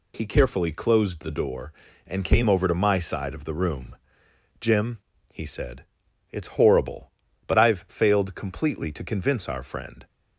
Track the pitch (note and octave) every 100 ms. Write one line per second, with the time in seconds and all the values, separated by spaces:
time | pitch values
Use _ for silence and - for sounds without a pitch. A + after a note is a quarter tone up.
0 | _ - G#2+ D3+ C3 F#2+ E2+ D#2+ - A2+
1 | G2+ E2+ E2 C#2+ C#2+ B1+ C2+ _ - _
2 | - F#2+ F#2 A#2+ A2+ F#2+ F2 E2+ G#2 F#2+
3 | D#2+ D2 C#2 C#2+ D2 D#2 F2+ C#2 A#1+ -
4 | _ _ _ _ _ _ A2+ G#2+ A2+ A2+
5 | _ _ _ - D2+ - B1+ A#1+ _ _
6 | _ _ _ A2+ - - A2+ F#2 C2 A#1
7 | - _ _ _ - G2+ A#2 G2 - -
8 | G#2+ G2+ G2 - F#2+ - D#3 A#2 D#2+ -
9 | F2 G#2 G#2+ C3 - C2 C2 C2+ A#1+ -
10 | - _ _